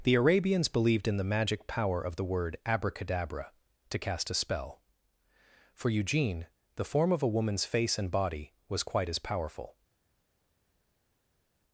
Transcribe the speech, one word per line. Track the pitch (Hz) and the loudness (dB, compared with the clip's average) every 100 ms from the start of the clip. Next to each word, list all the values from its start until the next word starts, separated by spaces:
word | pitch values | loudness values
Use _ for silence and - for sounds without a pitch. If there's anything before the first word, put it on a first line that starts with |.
The | - | 4
Arabians | 123 135 196 185 190 160 | 6 6 4 2 0 2
believed | 123 117 110 110 | 2 4 4 2
in | 101 | 0
the | |
magic | 95 107 104 107 - | 0 0 0 -2 -4
power | - 104 90 | -2 0 0
of | 90 | -4
the | 85 | -4
word | 92 92 85 - - | -2 -2 -2 -4 -2
Abracadabra | 113 101 - 87 90 82 73 - _ _ _ _ | 0 0 -4 -4 -4 -4 -8 -10 _ _ _ _
to | 104 | -6
cast | - 87 - | -4 -4 -4
a | |
spell. | 90 - 85 65 - _ _ _ _ _ _ _ - _ | -4 -2 -4 -6 -14 _ _ _ _ _ _ _ -20 _
For | - 123 | -4 0
Eugene | 107 101 151 127 85 82 _ _ | 2 2 2 2 -2 -8 _ _
the | - | -8
form | 101 143 170 | -2 2 2
of | 170 | 2
a | 131 | 2
woman's | 110 110 101 | 2 0 0
face | - 117 113 - | 0 0 0 -2
and | 98 | 0
body | 98 95 76 73 _ _ | 0 0 -4 -10 _ _
was | 95 | -4
quite | - - 87 | -2 -2 -2
as | 82 | -4
powerful. | - 101 78 - 60 _ _ _ _ _ _ _ _ _ _ _ _ _ _ _ _ _ _ _ _ | -4 -4 -4 -8 -14 _ _ _ _ _ _ _ _ _ _ _ _ _ _ _ _ _ _ _ _